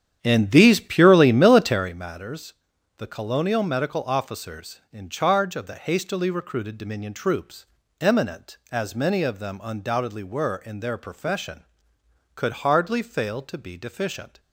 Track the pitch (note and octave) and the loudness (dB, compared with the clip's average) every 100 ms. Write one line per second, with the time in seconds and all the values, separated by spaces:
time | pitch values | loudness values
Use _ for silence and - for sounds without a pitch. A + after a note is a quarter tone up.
0 | _ _ A#2 A#2 G#2 C3+ A#3 G#3 - - | _ _ 2 2 6 8 8 6 0 6
1 | F3 F3+ C#3 A#2 G3 A#3 - G#2 F#2 F2 | 8 10 8 8 8 8 6 -2 -2 -8
2 | F2 E2+ G2+ D#3 - _ _ _ _ _ | -12 -12 -14 -14 -16 _ _ _ _ _
3 | - - A2 C3 F3+ A3+ G3 C3 D3 D#3+ | -14 -10 -4 -2 0 0 0 -2 -2 -6
4 | B2 C3+ - A2 - D#2 - - _ G#2+ | -2 -4 -4 -12 -12 -16 -16 -20 _ -16
5 | F#2 - D#3+ G3 G3 D#3 - - - F#3 | -14 -2 2 2 0 -8 -12 -12 -4 -4
6 | - F#3+ F3+ F3 E3+ B2+ G#2+ G#2+ G#2 G#2+ | -4 -4 -4 -4 -6 -8 -8 -10 -10 -8
7 | G#2 G2+ F#3+ B2+ - - _ _ _ _ | -10 -6 -4 -4 -6 -20 _ _ _ _
8 | F3+ A#3 A2+ D#2+ - - _ B2 G#2 G#2+ | 0 0 -2 -8 -18 -20 _ -6 -4 -2
9 | D3 G3+ C#3+ G2+ G2+ G2 A2 A2 G2+ A#2+ | -2 0 -2 -4 -10 -10 -8 -8 -4 -2
10 | B2 G#2+ F#2+ B2 D3 F#2+ A2+ G#2 A#2 A2+ | -4 -8 -10 -4 -4 -6 -10 -10 -8 -8
11 | G2+ - D#3 F#3+ - D#2 _ _ _ _ | -10 -10 -6 -6 -8 -16 _ _ _ _
12 | _ _ _ - A#2+ - C#3 D#3 F3 A#3 | _ _ _ -6 -6 -2 0 0 0 -6
13 | - - G#2 A#2 C#3 D#3+ F#2 F2 A#2+ - | -4 -6 -6 -8 -10 -14 -12 -14 -14 -8
14 | F#3+ - A#2 _ _ | -8 -8 -16 _ _